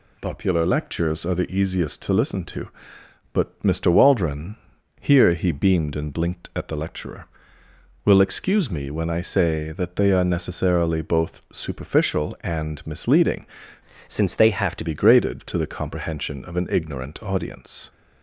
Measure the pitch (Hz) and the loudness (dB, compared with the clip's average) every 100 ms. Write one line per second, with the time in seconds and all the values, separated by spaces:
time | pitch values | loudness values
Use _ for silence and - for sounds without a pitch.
0 | _ _ 98 - 95 85 82 135 - - | _ _ -8 -2 0 2 2 0 -2 -2
1 | 80 80 87 87 87 95 98 92 78 - | 0 0 -2 -2 0 0 0 0 -2 -4
2 | - 98 139 92 85 - - - - - | 0 0 0 -4 -6 -8 -10 -14 -20 -20
3 | - _ _ 98 85 _ 101 87 92 87 | -20 _ _ -2 -2 _ 0 2 4 4
4 | 135 123 82 71 85 110 _ _ _ _ | 4 4 -2 -4 -10 -12 _ _ _ _
5 | - 143 104 82 92 71 98 92 76 73 | 2 6 6 4 0 2 2 2 0 -4
6 | 76 71 85 90 - - - 76 80 - | -4 -2 -2 -2 -8 -8 -6 -6 -6 -8
7 | 69 - - _ _ _ _ - _ _ | -12 -14 -18 _ _ _ _ -20 _ _
8 | - 98 95 - - 208 139 80 69 78 | 4 6 6 2 0 0 0 -4 -4 -4
9 | 82 85 87 - 85 78 78 82 90 - | -2 -2 0 2 2 0 -4 -6 -4 0
10 | 101 95 90 87 - - 92 87 82 80 | 2 4 2 0 -2 -2 2 2 2 -2
11 | 80 82 82 - _ - - - 87 147 | 0 0 0 -6 _ -10 -8 -8 0 0
12 | 165 90 78 78 101 82 78 78 76 78 | 0 -2 -4 -6 -4 -4 -4 -6 -8 -6
13 | - 156 127 - - - - - _ - | 2 2 2 -2 -10 -20 -20 -20 _ -20
14 | - - 107 - 113 95 92 - 82 76 | -6 -2 0 4 2 4 -4 -4 -6 2
15 | 104 123 78 64 - 87 78 - 73 78 | 6 6 4 -6 -6 -4 -4 -4 -6 -6
16 | 82 78 - 71 - 85 87 98 78 67 | -6 -6 -6 -8 -4 -4 0 -2 -2 -8
17 | 65 - 104 95 - - - - - _ | -8 -8 -4 -4 -4 -10 -12 -12 -12 _
18 | _ _ | _ _